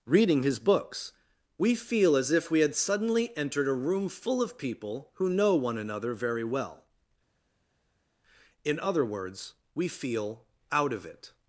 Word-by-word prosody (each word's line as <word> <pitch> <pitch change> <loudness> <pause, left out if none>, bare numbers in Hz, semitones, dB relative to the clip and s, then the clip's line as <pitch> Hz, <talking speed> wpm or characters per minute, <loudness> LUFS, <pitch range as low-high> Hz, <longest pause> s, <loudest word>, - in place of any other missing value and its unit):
Reading 160 - +5
his 135 -2 +1
books, - - +1 0.4
we 240 - +4
feel 225 -9 +4
as 135 +2 +2
if 165 0 +3
we 160 -1 +4
had 150 -1 +3
suddenly 225 +5 +1
entered 145 -1 -1
a 135 - +2
room 185 +9 -1
full 250 +7 -2
of 240 +1 -3
people 120 +1 -7
who 185 -1 0
know 200 +1 +4
one 125 -6 0
another 105 +2 -4
very 115 0 -2
well. 130 +3 -4 1.8
In 150 +1 0
other 195 -4 +1
words, 95 -3 -8 0.2
we 175 - -1
feel 115 -5 -5 0.3
out 145 -2 +2
of - - -7
it." - - -17
145 Hz, 155 wpm, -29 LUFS, 120-195 Hz, 1.8 s, Reading